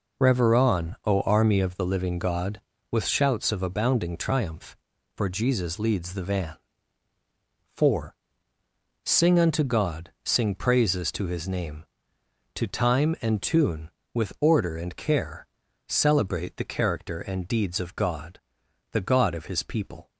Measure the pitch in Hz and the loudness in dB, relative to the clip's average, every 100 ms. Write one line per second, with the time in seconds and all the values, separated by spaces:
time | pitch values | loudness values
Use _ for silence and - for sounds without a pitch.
0 | _ _ 131 127 117 117 131 90 82 - | _ _ 2 4 4 4 4 2 -2 -4
1 | 107 98 - 107 110 98 92 92 92 95 | 0 2 4 4 6 4 2 -2 -2 0
2 | 90 87 92 87 92 107 _ _ _ 117 | 0 0 -2 -2 -4 -6 _ _ _ -4
3 | - - 139 113 - 95 92 95 117 127 | -2 0 0 0 -2 -2 -2 0 0 0
4 | 85 85 - 131 90 80 - - _ _ | -2 -4 -2 -2 -2 -8 -16 -20 _ _
5 | _ - 101 90 120 113 85 80 113 101 | _ -4 -4 0 0 0 -4 -2 0 0
6 | 87 92 90 98 82 80 _ _ _ _ | -2 -6 -2 -2 -4 -10 _ _ _ _
7 | _ _ _ _ _ _ _ - 147 95 | _ _ _ _ _ _ _ 2 2 2
8 | 76 _ _ _ _ _ _ _ _ _ | -4 _ _ _ _ _ _ _ _ _
9 | - - 170 175 170 151 139 120 92 80 | -2 2 4 6 4 2 0 2 0 -4
10 | 85 _ - - 110 95 - 123 107 113 | -12 _ -4 0 0 0 2 4 2 0
11 | 107 - 90 87 87 92 82 76 - _ | -4 -4 -4 -2 -2 -4 -4 -8 -16 _
12 | _ _ _ _ _ - 110 - 120 127 | _ _ _ _ _ -6 -6 0 2 2
13 | 151 160 113 107 - 160 123 78 80 _ | 2 0 0 -2 2 2 2 -2 -10 _
14 | _ 120 107 - 151 156 90 80 87 - | _ -4 -4 0 2 4 2 -4 -6 -6
15 | - 147 78 - - _ _ _ - - | -2 -2 -2 -12 -18 _ _ _ -6 0
16 | 147 151 98 85 85 - - - 110 85 | 2 2 0 -4 -6 -6 -6 -2 -2 -2
17 | - 85 - 92 87 117 95 90 87 - | -6 -8 -4 -6 -2 -2 -2 -4 -8 -2
18 | 95 78 80 - _ _ _ _ _ 110 | -2 -2 -10 -18 _ _ _ _ _ -6
19 | 95 131 101 82 - 92 - 113 95 - | 0 2 2 -2 -6 -8 -6 -6 -6 -12
20 | - | -16